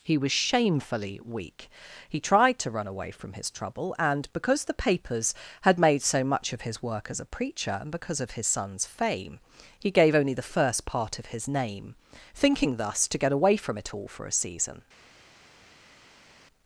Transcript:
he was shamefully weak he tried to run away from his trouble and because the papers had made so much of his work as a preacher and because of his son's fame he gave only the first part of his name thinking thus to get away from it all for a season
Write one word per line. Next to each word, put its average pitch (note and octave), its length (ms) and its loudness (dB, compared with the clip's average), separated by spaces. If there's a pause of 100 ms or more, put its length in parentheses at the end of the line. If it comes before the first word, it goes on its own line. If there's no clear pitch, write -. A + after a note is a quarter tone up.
he D#3 140 2
was C#3 140 0
shamefully C3 920 0
weak A2+ 460 -10 (400)
he D#3+ 100 -4
tried B3 400 6
to B2+ 120 -4
run G#2+ 160 -4
away F#2+ 240 -8
from - 220 -14
his - 160 -8
trouble C#3+ 500 -8
and C#3+ 340 0
because B3+ 320 0
the - 80 -4
papers C3 600 0 (280)
had F#3 180 6
made D#3 220 6
so C3+ 220 2
much C3+ 300 0
of B2 80 -10
his A2+ 200 -6
work A2+ 280 -6
as A#2 100 -6
a A2+ 60 -10
preacher - 560 -6
and D3 100 -10
because E3 280 -6
of B2 120 -4
his A2+ 160 -4
son's G2 400 -2
fame G2 540 -4 (380)
he G3+ 140 -2
gave D#3+ 240 8
only C#3 180 4
the B2+ 80 -4
first C3+ 440 0
part A#2 340 -4
of - 80 -14
his A2+ 200 -8
name G#2+ 480 -4 (380)
thinking F3+ 440 4
thus G#2 300 -2
to - 100 -4
get C#3 160 2
away F#3 240 4
from A2+ 200 -6
it - 160 -10
all G2+ 140 -10
for - 180 -14
a G2 60 -8
season F2+ 520 -4 (1800)